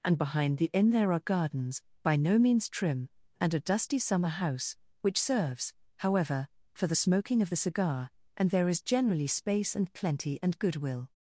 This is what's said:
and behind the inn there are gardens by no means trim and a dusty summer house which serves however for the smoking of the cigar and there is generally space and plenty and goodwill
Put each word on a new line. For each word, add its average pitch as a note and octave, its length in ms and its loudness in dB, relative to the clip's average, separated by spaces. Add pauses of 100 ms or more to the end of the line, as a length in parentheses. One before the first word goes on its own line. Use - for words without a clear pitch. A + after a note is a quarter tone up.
and F3 140 2
behind C#3+ 400 0
the E3 160 0
inn G3+ 160 4
there A3 240 2
are E3+ 60 2
gardens C#3+ 640 -2 (220)
by D#3 120 4
no D#3+ 240 4
means A#3+ 300 4
trim C3 400 -2 (300)
and E3+ 140 2
a D#3+ 60 0
dusty A3 400 -2
summer F3+ 300 0
house D#3+ 460 -4 (260)
which G3 180 0
serves E3 560 -2 (240)
however D3+ 500 0 (260)
for - 140 -2
the E3 80 -2
smoking G3+ 480 2
of F3 100 -2
the F3+ 60 -2
cigar D#3+ 560 -2 (260)
and F#3+ 140 2
there F3+ 160 2
is F3 140 0
generally G#3+ 460 0
space G3+ 480 -2
and G3 180 -2
plenty C#3+ 500 -4
and F3+ 160 -2
goodwill C3+ 500 -4 (200)